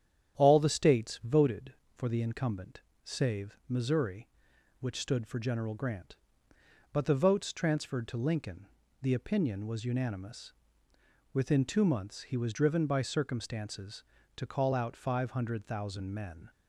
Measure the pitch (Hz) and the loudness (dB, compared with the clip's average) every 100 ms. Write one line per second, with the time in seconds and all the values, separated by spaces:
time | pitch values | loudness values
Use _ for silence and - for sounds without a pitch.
0 | _ _ _ - 143 156 147 - 160 123 | _ _ _ 6 8 8 6 4 6 6
1 | 113 - 113 151 143 101 131 - _ - | 2 -10 2 4 4 2 -10 -20 _ -8
2 | 123 117 117 113 127 95 92 - _ _ | -2 -2 -2 -2 -2 -4 -8 -18 _ _
3 | - - 131 104 101 - - 123 120 160 | -12 -2 0 0 -6 -14 -4 -4 0 0
4 | 110 95 - _ _ _ _ _ 127 - | 0 -6 -18 _ _ _ _ _ -6 -6
5 | - 127 110 123 120 117 110 107 131 98 | -2 -2 -2 -4 -2 -2 -4 -4 -4 -6
6 | - - _ _ _ _ _ - _ 147 | -10 -20 _ _ _ _ _ -20 _ -2
7 | 143 135 185 196 - - 165 151 - 131 | 2 4 4 4 -2 -2 0 0 -2 -6
8 | 117 120 131 165 - 90 101 _ _ _ | -4 -2 0 0 -4 -12 -16 _ _ _
9 | 131 123 - 208 147 98 107 113 120 123 | -2 -2 0 0 0 -2 -4 -4 -2 -2
10 | 127 98 98 - - _ _ _ _ _ | -2 -4 -10 -14 -18 _ _ _ _ _
11 | _ _ _ 135 131 143 131 214 196 117 | _ _ _ -4 2 2 4 2 2 2
12 | 98 - - 123 117 107 147 165 151 139 | -4 -14 -6 -2 -2 2 2 2 2 0
13 | 123 151 139 123 - 113 107 - 98 - | 0 -2 -2 -4 -6 -8 -8 -10 -12 -16
14 | _ _ _ - 131 - 135 127 120 - | _ _ _ -12 -6 0 0 0 -2 -4
15 | - 123 127 127 117 113 - 107 104 98 | -2 -2 -2 -2 -2 -4 -6 -6 -6 -6
16 | 95 104 98 80 - _ | -6 -6 -8 -12 -18 _